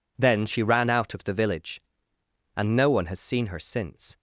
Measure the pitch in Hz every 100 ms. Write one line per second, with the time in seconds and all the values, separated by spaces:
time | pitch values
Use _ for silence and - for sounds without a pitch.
0 | _ - 127 107 107 - 107 120 120 120
1 | 110 95 - 98 110 80 - - _ _
2 | _ _ _ _ _ - 104 117 143 117
3 | 85 92 - 123 113 85 - 123 87 -
4 | - -